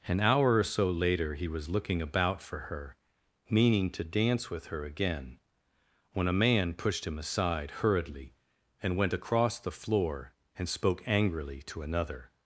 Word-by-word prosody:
An 90 +1 +1
hour 125 +3 +6
or 110 - +5
so 100 -2 +1
later 85 -3 +1
he 85 +4 -4
was 80 -1 -6
looking 95 -2 -1
about 90 +4 0
for - - -9
her, 70 -1 -9 0.5
meaning 110 -4 +5
to - - -5
dance 110 +8 +1
with 85 -1 -8
her 75 - -6
again, 75 -4 -4 0.7
when 90 - 0
a 90 - +1
man 100 -4 +4
pushed 90 - -2
him 75 -1 -5
aside 80 -1 -1
hurriedly 85 -10 -1 0.5
and 90 -1 -1
went 100 -2 +2
across 115 +5 +1
the - - -6
floor 85 - -2 0.2
and - - -4
spoke 90 -2 0
angrily 80 -10 0
to 80 - -9
another. 75 -5 -4
90 Hz, 165 wpm, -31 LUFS, 80-105 Hz, 0.7 s, hour